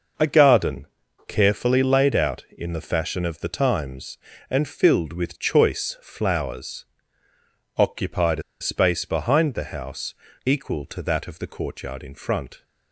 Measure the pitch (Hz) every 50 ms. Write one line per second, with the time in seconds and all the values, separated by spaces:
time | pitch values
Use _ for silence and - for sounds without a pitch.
0 | _ _ _ - 156 147 - 151 143 139 127 104 - 78 67 64 67 _ _ _
1 | _ _ _ _ _ - - 113 101 101 104 - - 123 127 131 131 131 131 135
2 | 139 143 127 90 78 71 65 - - _ - - 82 85 82 80 - - 90 82
3 | 80 - - 90 87 85 78 - - 92 - - 139 131 110 82 73 65 65 65
4 | - - - _ _ - - - - _ - 139 151 - - - - 170 139 95
5 | 82 71 82 87 87 - - _ - - - 151 127 76 67 - - - - -
6 | - - - - 110 98 87 80 73 64 62 65 65 - - - - _ _ _
7 | _ _ _ _ _ _ _ _ _ _ _ _ _ _ _ - 104 - - -
8 | 98 87 - 98 87 82 80 76 - _ _ _ - - - - 98 90 87 -
9 | - _ 85 78 73 113 135 156 165 151 117 - 78 - - 73 65 67 - -
10 | - - - _ _ - - _ _ 131 143 143 - - 87 76 71 - - 90
11 | 76 87 82 76 - - 80 - - - - - 82 71 - - - 67 65 67
12 | 69 69 69 - - - 110 85 69 57 - - _ _ _ _ _ _